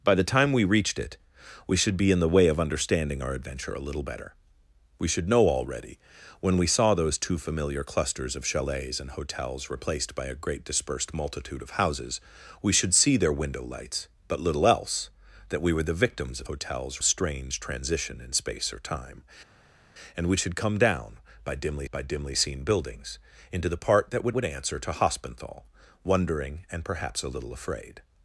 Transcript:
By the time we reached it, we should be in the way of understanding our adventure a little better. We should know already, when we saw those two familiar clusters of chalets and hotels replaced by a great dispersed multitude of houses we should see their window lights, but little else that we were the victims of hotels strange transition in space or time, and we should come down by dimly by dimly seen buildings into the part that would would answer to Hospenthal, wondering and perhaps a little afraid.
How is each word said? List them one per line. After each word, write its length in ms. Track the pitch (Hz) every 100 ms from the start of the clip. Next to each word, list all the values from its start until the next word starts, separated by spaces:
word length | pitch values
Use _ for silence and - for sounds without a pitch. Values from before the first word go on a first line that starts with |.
By 120 | -
the 80 | 95
time 280 | 92 131 139
we 120 | 131
reached 340 | 92 107 - -
it, 200 | 57 - _ _ - - -
we 100 | 90
should 180 | -
be 140 | 92 98
in 100 | 90
the 140 | 82
way 140 | 92 87
of 120 | 76
understanding 640 | 78 73 - 87 76 69
our 120 | 65
adventure 400 | 65 65 67 -
a 80 | -
little 200 | 69 71
better. 320 | 69 57 - _ _ _ _ _ _ _
We 100 | 85
should 220 | - 87
know 180 | 120 95
already, 520 | 65 64 62 - - _ - - -
when 180 | 92 92
we 80 |
saw 300 | 87 - 110
those 240 | 92 80 -
two 180 | - 85
familiar 460 | - 80 73 69
clusters 520 | 71 - 67 - 65
of 100 | 65
chalets 540 | - 73 69 69 64 64
and 120 | 67
hotels 580 | 71 71 - 64 65 -
replaced 460 | 67 - 78 -
by 100 | -
a 100 | 65
great 280 | 65 76 71
dispersed 500 | - 73 - 69 -
multitude 480 | 78 - - - 65
of 100 | -
houses 480 | - 90 71 60 - - - - -
we 100 | 104
should 220 | - 95
see 200 | - 143
their 180 | 127 82
window 300 | 73 73 64
lights, 440 | 62 62 - - - _ _
but 120 | 85
little 260 | 82 76
else 460 | - 107 - - - - - - -
that 120 | -
we 120 | 87
were 120 | 80
the 160 | 80 82
victims 400 | 120 - 64 64
of 80 |
hotels 580 | - 73 - 64 65 -
strange 560 | - - 87 69 64 -
transition 600 | - 64 65 80 - 60
in 140 | 60
space 400 | - - 55 -
or 60 | -
time, 460 | - 73 64 - - - - _ _ _ _ - -
and 120 | - 87
we 100 | 95
should 180 | 92
come 220 | 87 107 104
down 400 | 113 71 52 - - -
by 100 | -
dimly 320 | 69 73 71 69
by 100 | 69
dimly 320 | 69 73 69
seen 280 | 67 - 67
buildings 560 | 67 101 67 - - - _ - -
into 180 | 90 85
the 80 | 85
part 320 | - 104 -
that 140 | 123
would 120 | 123
would 120 | 120
answer 340 | 95 67 - 71
to 120 | -
Hospenthal, 720 | - 90 - 64 - - - - _ - _
wondering 640 | - 92 85 78 69 73 -
and 140 | 85
perhaps 380 | 80 85 - -
a 60 | 69
little 240 | 64 -
afraid. 500 | - - 60 - - _ _